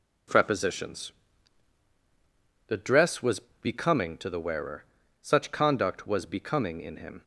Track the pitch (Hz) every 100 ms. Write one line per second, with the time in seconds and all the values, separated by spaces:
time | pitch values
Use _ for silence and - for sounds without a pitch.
0 | _ _ - 113 - 98 95 - - -
1 | - _ _ _ _ _ _ _ _ _
2 | _ _ _ _ _ _ _ 104 - 135
3 | 165 - 123 107 - _ 120 - 170 156
4 | 85 78 98 85 82 78 71 73 - _
5 | _ _ - 147 - - 151 127 95 -
6 | - 101 85 95 - 151 95 82 - 80
7 | 80 -